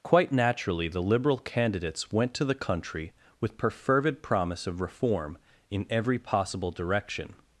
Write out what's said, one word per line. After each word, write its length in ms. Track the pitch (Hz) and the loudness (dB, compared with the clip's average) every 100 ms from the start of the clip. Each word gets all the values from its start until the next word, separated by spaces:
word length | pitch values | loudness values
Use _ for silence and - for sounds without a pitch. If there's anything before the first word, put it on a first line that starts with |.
Quite 280 | - 170 175 | 6 4 6
naturally 560 | 131 120 123 - 85 82 | 4 2 0 -2 -2 0
the 140 | 87 | 0
Liberal 360 | 92 117 139 127 | 2 4 4 0
candidates 720 | - 123 117 98 82 - - | -2 0 0 0 -4 -6 -2
went 220 | 107 123 | 0 0
to 120 | - | 0
the 100 | 135 | -2
country 580 | 135 - 87 - 82 80 _ - _ | -2 0 -2 -2 -8 -8 _ -20 _
with 180 | 110 - | -6 -2
perfervid 640 | 113 - - 135 151 135 | -4 -2 2 2 2 -4
promise 440 | - 104 87 87 - | -2 0 0 -4 -6
of 140 | 90 | -4
reform 560 | 90 - 123 95 76 85 _ _ _ | -6 -2 0 0 -4 -12 _ _ _
in 160 | 98 - | -6 -2
every 280 | 113 113 123 | 0 0 -2
possible 540 | - 104 95 98 90 | 0 0 0 -4 -6
direction. 640 | 82 87 101 - - - 95 _ _ | -4 0 -2 -2 -10 -10 -14 _ _